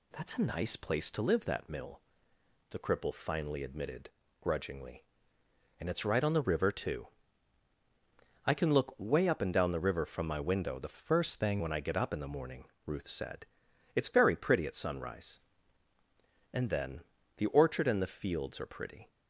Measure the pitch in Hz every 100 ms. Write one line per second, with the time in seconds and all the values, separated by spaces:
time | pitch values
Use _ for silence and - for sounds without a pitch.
0 | _ - - - 170 82 110 - - 78
1 | - - 117 226 - 67 - 73 123 -
2 | _ _ _ _ _ _ _ - - 85
3 | 78 - - 80 73 73 67 73 69 64
4 | - _ _ _ 87 76 - 67 64 64
5 | _ _ _ _ _ _ _ _ 87 87
6 | 104 117 151 160 117 80 95 - 92 62
7 | 57 _ _ _ _ _ _ _ _ _
8 | _ _ _ _ - 147 165 143 - -
9 | 104 147 185 156 95 92 90 85 92 85
10 | 76 - 80 76 73 95 76 67 - -
11 | - 165 165 - 107 101 82 76 78 -
12 | 123 78 71 135 127 127 - _ - 73
13 | - - - - - _ _ _ _ -
14 | - 240 247 85 - 117 71 - - 67
15 | 62 57 - - _ _ _ _ _ _
16 | _ _ _ _ _ 123 123 76 67 67
17 | - _ _ - 104 143 160 - 143 101
18 | 92 - 98 82 69 - - - 60 -
19 | - _